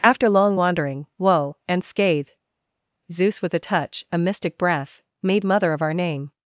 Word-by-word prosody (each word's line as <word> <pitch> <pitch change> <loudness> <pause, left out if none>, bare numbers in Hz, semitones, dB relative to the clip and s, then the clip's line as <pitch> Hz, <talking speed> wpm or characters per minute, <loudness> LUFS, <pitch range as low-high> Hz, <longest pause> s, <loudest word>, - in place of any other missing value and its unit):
After 235 0 +6
long 200 -1 +4
wandering, 155 -6 -1
woe, 170 -7 +2
and 180 +1 0
scathe, 165 -9 0 0.8
Zeus 195 +3 0
with 180 - -3
a 170 - 0
touch, 175 -1 -2
a 170 - 0
mystic 175 -2 -2
breath, 170 -6 -1 0.2
Made 195 +2 +1
mother 190 -4 +2
of 155 - -3
our 155 0 0
name. 150 -5 -4
180 Hz, 165 wpm, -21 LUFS, 155-195 Hz, 0.8 s, After